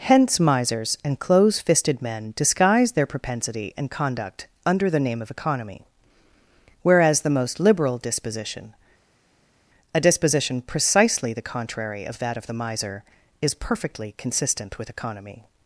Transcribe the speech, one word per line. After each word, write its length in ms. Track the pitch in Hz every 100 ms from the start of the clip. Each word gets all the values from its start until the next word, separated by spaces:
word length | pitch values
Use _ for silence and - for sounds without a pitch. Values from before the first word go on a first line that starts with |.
Hence 340 | - 262 254 -
misers 580 | 165 131 120 113 113 -
and 140 | 147 135
close 400 | - 180 214 -
fisted 420 | - 160 - 131
men 320 | 120 110 110
disguise 580 | - 147 - 185 226 247
their 120 | -
propensity 680 | 139 139 - 120 120 110 101 -
and 140 | 139
conduct 560 | - 143 117 98 - - _
under 240 | - 190 196
the 100 | 156
name 220 | 135 117
of 80 | 113
economy; 560 | - 160 135 107 - _ _ _ _ _ _ _ _ _ _
whereas 400 | 175 180 160 147
the 80 | 156
most 300 | 139 123 -
liberal 400 | 190 190 139 123
disposition, 760 | 120 - 120 110 107 - 110 _ _ _ _ _ _ _ _ _ _ _ _
a 80 | 165
disposition 580 | 170 170 147 147 - 127
precisely 720 | - 156 - 196 226 - 117
the 80 | 113
contrary 640 | - 123 113 - 110 104
of 140 | 98 117
that 180 | 120 117
of 100 | -
the 60 |
miser, 520 | 117 117 110 104 101 _ _ _ _
is 140 | 147
perfectly 580 | - - 226 156 - 107 -
consistent 580 | 127 - 143 - 101 -
with 140 | 113
economy. 560 | - 120 101 101 101 104 _